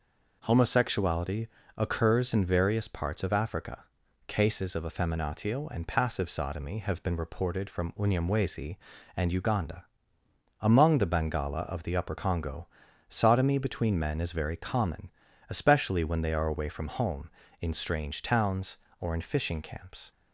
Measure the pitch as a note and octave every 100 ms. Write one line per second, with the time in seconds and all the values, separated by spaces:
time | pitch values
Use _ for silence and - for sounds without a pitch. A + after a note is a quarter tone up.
0 | _ _ _ _ - A#2+ A#2+ B2 A#2+ -
1 | F#2 E2 E2+ G#2+ A2+ _ - - G#2+ -
2 | A2 A#2 B2+ A2+ F2+ F2+ G2 A2+ - -
3 | D2 D#2 F#2 G2+ A2 F2 - - _ _
4 | _ _ - - G#2+ - F#2 E2+ D#2+ -
5 | F2 E2 D2+ D2+ G#2 B2+ D3+ E2+ F2 -
6 | B2 - F#2 - C#2 D2 C#2+ A2 - F2
7 | F2+ E2 D#2+ - F#2 F2+ G2 - E2+ -
8 | G2+ F2+ E2+ G#2+ F#2 - C#2+ - - -
9 | - - F2 F2+ A2 G#2 D2+ E2 - _
10 | _ _ _ _ _ _ A2 A#2+ D#3+ D3+
11 | F#2 E2+ D#2+ D#2 C#2+ D2 - F2 E2+ F2
12 | - E2 G2 F2 D2+ D2+ - _ - _
13 | _ - A2 A#2+ C3 C#3 C3 - A2+ F#2
14 | D#2 D#2 E2+ E2 D2+ E2 - B2+ G2 -
15 | - _ _ _ - - - D3 - F#2
16 | D#2+ E2 D#2+ D#2+ D#2+ D2+ D2+ - D#2 -
17 | A2+ C#2+ D#2 - - _ E2+ E2 - D#2+
18 | D2+ - - A#2+ G2+ F#2+ F#2+ - _ _
19 | F2 E2 - - - E2 - - F#2 -
20 | - _ _